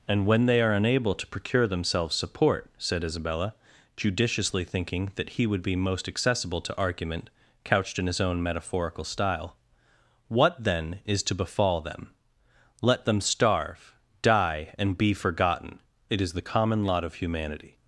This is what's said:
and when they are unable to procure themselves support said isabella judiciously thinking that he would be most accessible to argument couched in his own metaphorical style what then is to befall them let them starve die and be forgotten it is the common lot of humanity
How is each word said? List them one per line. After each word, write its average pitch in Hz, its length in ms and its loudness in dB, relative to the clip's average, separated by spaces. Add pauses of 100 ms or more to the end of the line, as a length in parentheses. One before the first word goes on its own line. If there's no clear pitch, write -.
and 101 180 2
when 113 200 6
they 120 160 6
are 110 120 4
unable 107 420 2
to - 120 -10
procure 117 400 0
themselves 90 480 -2
support - 640 0
said 87 240 -2
isabella 82 500 -4 (420)
judiciously 101 680 0
thinking 92 520 -4
that 90 160 -6
he 123 140 0
would 101 160 0
be 92 140 -2
most 92 320 -2
accessible 92 540 -2
to - 140 -10
argument 87 540 -4 (340)
couched - 360 0
in 92 80 0
his 90 120 -2
own 90 220 0
metaphorical 85 600 -4
style 87 520 -4 (720)
what 131 360 2
then 85 420 -2
is 101 180 0
to - 120 -2
befall 92 460 0
them - 320 -12 (680)
let 117 240 2
them 104 160 2
starve 82 720 0 (300)
die 87 540 2
and 98 200 0
be 104 160 4
forgotten 90 680 0 (280)
it 107 100 0
is 90 140 0
the 87 160 -6
common 110 380 0
lot 90 180 0
of 82 120 -10
humanity 80 640 -6 (100)